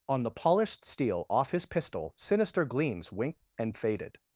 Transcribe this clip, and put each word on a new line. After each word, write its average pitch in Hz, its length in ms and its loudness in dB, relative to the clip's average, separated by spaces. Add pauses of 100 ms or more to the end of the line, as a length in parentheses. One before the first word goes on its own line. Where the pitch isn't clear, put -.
On 135 160 2
the 113 80 0
polished 190 540 2
steel 98 440 0
off 123 220 2
his 175 140 -2
pistol 87 520 -4
sinister 202 480 2
gleams 123 460 -2
winked 117 280 -4 (180)
and 110 180 -2
faded. 107 420 -2 (180)